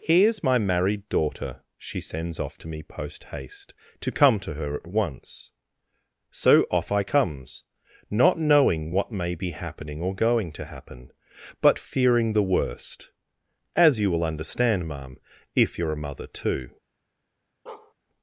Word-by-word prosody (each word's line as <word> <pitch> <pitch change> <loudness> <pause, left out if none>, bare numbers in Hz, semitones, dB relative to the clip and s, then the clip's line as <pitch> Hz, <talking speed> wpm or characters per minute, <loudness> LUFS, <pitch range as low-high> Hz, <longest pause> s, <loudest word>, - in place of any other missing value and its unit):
Here's 195 +5 +4
my 130 -3 +4
married 100 0 0
daughter, 75 -1 -2 0.2
she - - -6
sends 80 +1 -2
off - - -5
to - - -12
me 80 -1 -6
post - - -8
haste 65 -3 -11 0.2
to - - -2
come 130 -7 +5
to 80 -5 -6
her 75 -1 -4
at 75 - -6
once; 90 -7 -3 0.8
so - - +6
off - - 0
I 100 0 +2
comes, 85 - -1 0.4
not 165 - +4
knowing 135 - +3
what 100 +5 0
may 90 -3 -3
be 90 +1 -4
happening 75 -1 -8
or 95 +2 -2
going 115 -7 +1
to - - -7
happen, 60 0 -13 0.5
but - - +5
fearing 120 -3 +2
the 105 -3 +1
worst, 90 - -2 0.6
as 155 -10 +6
you 100 -2 +2
will 85 -1 0
understand, 85 +5 0
ma'am, 70 -4 -9 0.4
if - - +2
you're 80 -2 -1
a 75 -1 -5
mother, 70 -1 -8
too. 65 -2 -3
90 Hz, 150 wpm, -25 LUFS, 80-115 Hz, 0.8 s, so